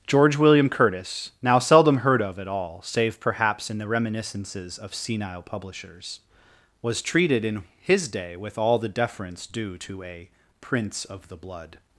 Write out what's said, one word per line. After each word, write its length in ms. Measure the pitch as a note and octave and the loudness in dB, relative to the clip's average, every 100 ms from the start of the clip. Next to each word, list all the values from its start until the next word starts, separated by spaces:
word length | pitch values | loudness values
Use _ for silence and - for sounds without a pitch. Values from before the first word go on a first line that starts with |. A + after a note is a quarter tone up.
| - | 2
George 300 | C#3+ D3 D3 | 4 6 6
William 300 | D3+ D3 C#3 | 6 6 4
Curtis, 640 | - A#2 F#2 - - - _ | 4 2 2 -10 -12 -12 _
now 160 | B2 B2 | 2 4
seldom 420 | - D#3+ D3+ C3+ | 8 8 8 4
heard 220 | C3 B2+ | 2 2
of 160 | G2 F#2 | 0 -6
at 100 | F#2+ | -6
all, 340 | G2 F2 E2+ | -6 -6 -10
save 360 | - - A2+ - | -6 0 0 0
perhaps 500 | A#2+ G#2+ A2 G#2+ - | -4 0 0 0 -6
in 80 | G#2+ | -8
the 100 | G#2+ | -2
reminiscences 880 | A#2 A2+ A2 A2 G2+ F#2+ G2+ F2+ - | -2 0 -4 -8 -10 -8 -10 -12 -14
of 180 | G#2 | -12
senile 480 | - - A2 G2+ F2+ | -10 -6 -6 -6 -10
publishers, 760 | - G#2 F#2+ - F#2 E2+ - - _ _ _ _ _ _ | -10 -10 -10 -14 -16 -16 -16 -16 _ _ _ _ _ _
was 200 | A#2 A#2 | -4 -4
treated 440 | - E3 F3+ A#2+ | 0 2 2 2
in 180 | A2 G#2 - _ | 0 -6 -10 _
his 300 | - G3 D3+ | 0 0 0
day 260 | G2 F2 | -8 -10
with 220 | F2 G#2+ A2+ | -12 -10 -2
all 200 | A2 A#2 | 2 2
the 120 | A2 | 0
deference 580 | F#2+ A#2 - F#2 F2 - | -2 -2 -2 -12 -12 -10
due 300 | A2+ G#2 F2+ | -8 -8 -10
to 260 | - F#2+ | -12 -12
a 280 | F2+ F2 F2 _ _ _ | -12 -14 -18 _ _ _
prince 440 | - B2+ G#2 - | -4 -2 -2 -8
of 240 | - G2 - | -12 -14 -16
the 80 | F2+ | -16
blood. 420 | F#2 F2 E2 - _ | -14 -14 -16 -20 _